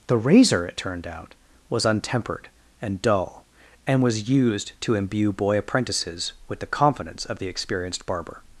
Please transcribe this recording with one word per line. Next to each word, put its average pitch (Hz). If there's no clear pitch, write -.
The 123
razor, 123
it -
turned 87
out, 82
was 117
untempered 107
and 98
dull 101
and 135
was 110
used 120
to 120
imbue 104
boy 104
apprentices 98
with 104
the 87
confidence 131
of -
the 98
experienced 90
barber. 87